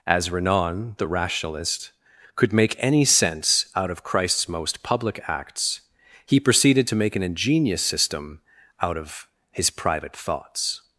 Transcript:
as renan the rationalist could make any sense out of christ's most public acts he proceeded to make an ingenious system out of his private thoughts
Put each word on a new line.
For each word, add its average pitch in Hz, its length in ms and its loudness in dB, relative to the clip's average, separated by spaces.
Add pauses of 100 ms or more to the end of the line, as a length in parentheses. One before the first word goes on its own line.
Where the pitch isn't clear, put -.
as 87 240 0
renan 92 640 0
the 95 100 -2
rationalist 85 840 -4 (440)
could 107 180 4
make 110 260 4
any 143 260 4
sense - 720 2
out 95 160 -2
of 85 120 -10
christ's - 460 0
most 82 340 -6
public 117 440 -2
acts - 540 -6 (440)
he 139 140 4
proceeded 131 480 4
to 110 100 -2
make 107 200 0
an 95 80 0
ingenious 92 580 0
system 76 580 -4 (420)
out 87 160 0
of 78 300 -12 (240)
his - 180 -2
private 76 460 -2
thoughts - 680 -6 (160)